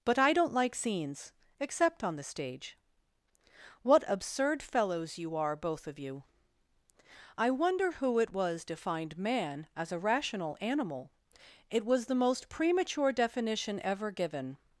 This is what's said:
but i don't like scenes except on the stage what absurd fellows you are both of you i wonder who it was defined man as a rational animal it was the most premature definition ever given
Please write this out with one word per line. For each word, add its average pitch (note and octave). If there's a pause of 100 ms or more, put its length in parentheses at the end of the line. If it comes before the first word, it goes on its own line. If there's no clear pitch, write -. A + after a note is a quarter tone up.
but B3
i C4+
don't E4+
like B3+
scenes E3 (280)
except E4
on F3
the C#3+
stage - (1040)
what C#4
absurd C4+
fellows F3
you E3
are D3+
both D#3
of D3
you C3+ (1120)
i A#3
wonder F4+
who C4
it A3+
was F3
defined D#3+
man F3
as E3
a F3
rational G3
animal G3 (580)
it A3
was B3
the C4
most B3
premature D#4+
definition A3+
ever G3
given D3+ (240)